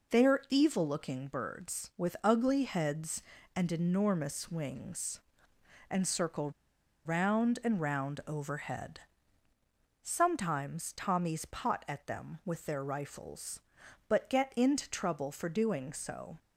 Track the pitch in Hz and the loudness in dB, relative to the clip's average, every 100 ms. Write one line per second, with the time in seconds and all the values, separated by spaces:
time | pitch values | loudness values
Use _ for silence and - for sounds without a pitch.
0 | _ 226 262 269 - 269 302 - 156 147 | _ 6 8 6 2 4 4 4 0 -2
1 | - 127 139 135 101 - 175 - - - | -4 -8 -4 -4 -4 -8 -8 -8 -10 -2
2 | 175 - 202 233 254 277 247 180 151 151 | -2 2 4 4 4 2 0 0 0 -2
3 | 160 - - - - - 175 165 175 185 | -6 -8 -10 -20 -8 -2 0 2 2 2
4 | 208 180 143 - - 165 139 139 - - | 2 2 -2 -6 -8 -6 -6 -8 -10 -8
5 | - - _ _ _ _ _ - - 190 | -8 -10 _ _ _ _ _ -20 -4 0
6 | 180 - 165 - 147 - _ _ _ _ | 0 0 0 0 -4 -6 _ _ _ _
7 | 156 165 196 214 233 240 233 208 147 143 | -2 2 4 4 4 2 0 2 2 0
8 | 139 143 - 151 143 147 - 123 139 160 | -2 -6 -6 -6 -4 -6 -4 -6 -8 -14
9 | - _ _ _ _ _ _ _ _ _ | -20 _ _ _ _ _ _ _ _ _
10 | - - 349 339 170 143 143 156 - - | -10 4 4 4 0 0 -2 -6 -8 -6
11 | - 180 175 160 - - 247 - - 143 | 0 2 2 -2 -6 -4 -2 -2 -4 -8
12 | - 107 131 160 - 165 - 143 139 139 | -6 -8 -8 -10 -6 -6 -4 -4 -2 -4
13 | 139 - 76 - - - _ _ - - | -6 -10 -14 -12 -12 -12 _ _ -20 -20
14 | _ 208 - 262 269 - 262 285 - - | _ 2 4 0 2 2 4 4 -2 -4
15 | 185 151 139 - 175 165 220 156 131 - | -2 -2 -6 -4 -4 0 0 0 -4 -8
16 | - - - 165 _ | -8 -8 -12 -14 _